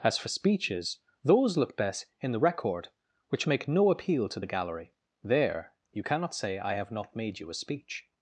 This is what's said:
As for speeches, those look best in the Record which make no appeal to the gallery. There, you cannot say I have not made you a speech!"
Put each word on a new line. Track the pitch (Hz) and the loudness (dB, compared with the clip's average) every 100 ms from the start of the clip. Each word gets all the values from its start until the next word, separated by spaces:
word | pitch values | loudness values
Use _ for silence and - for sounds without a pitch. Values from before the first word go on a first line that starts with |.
As | 117 - | 2 0
for | - | -6
speeches, | - 196 196 - 90 87 - _ _ | 0 2 2 0 -4 -6 -10 _ _
those | 135 220 262 160 | 6 6 6 2
look | 127 - | 0 0
best | 101 - - _ | -2 -2 -14 _
in | 131 | -4
the | 117 | 2
Record | 160 170 110 87 - _ _ _ _ | 2 2 -4 -4 -10 _ _ _ _
which | 139 160 | -2 0
make | 139 - | 0 2
no | 165 202 | 4 4
appeal | 175 - 151 101 | 4 0 0 0
to | - | -4
the | 98 | -4
gallery. | 95 87 82 82 _ _ _ | -4 -4 -6 -10 _ _ _
There, | 101 135 120 82 - _ _ | 2 4 4 0 -8 _ _
you | 107 | -8
cannot | - 151 175 | -2 -2 -2
say | - 104 95 | -4 -6 -4
I | 101 101 | -2 -4
have | 98 | -4
not | 110 101 113 | -6 -6 -6
made | 104 92 | -6 -8
you | 82 | -10
a | |
speech!" | 82 - 147 - - _ _ | -10 -8 -8 -8 -14 _ _